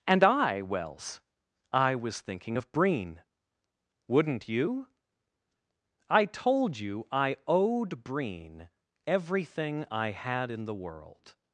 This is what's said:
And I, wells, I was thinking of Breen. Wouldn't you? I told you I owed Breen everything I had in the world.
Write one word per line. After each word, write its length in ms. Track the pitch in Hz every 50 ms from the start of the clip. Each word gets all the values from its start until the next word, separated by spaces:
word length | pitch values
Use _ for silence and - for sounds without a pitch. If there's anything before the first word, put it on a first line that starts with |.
| _
And 160 | - 190 190 190
I, 380 | 196 247 285 254 135 98 101
wells, 600 | 98 95 98 92 85 78 71 - - - - - _ _ _ _ _ _ _ _ _ _
I 240 | - 131 135 131 131
was 260 | 123 113 117 104 -
thinking 380 | _ - 95 90 - 113 113
of 160 | 127 123 _
Breen. 500 | - 147 185 196 175 120 92 87 80 82 _ _ _ _ _ _ _ _ _ _ _ _ _ _ _ _ _
Wouldn't 400 | - 117 143 160 156 135 107 -
you? 400 | - 110 117 147 185 254 262 262 _ _ _ _ _ _ _ _ _ _ _ _ _ _ _ _ _ _ _ _ _ _ _ _ _
I 160 | 160 214 202
told 540 | - - - - 247 269 269 262 214 139 107
you 260 | 104 101 101 107 113 _
I 240 | 135 135 139 135 135 _ _
owed 580 | - 165 185 196 220 240 240 233 180 175 123 113
Breen 680 | 127 131 147 139 107 90 85 82 80 80 80 82 - _ _ _ _ _ _ _
everything 800 | - 180 196 170 160 185 196 170 - - - 156 151 151 151 156 -
I 200 | 110 110 110 110
had 400 | 101 - - 127 127 127 127 123
in 160 | 117 110 110
the 100 | 107 107
world. 600 | 98 90 85 80 78 78 82 - _ _ - _ _ _ _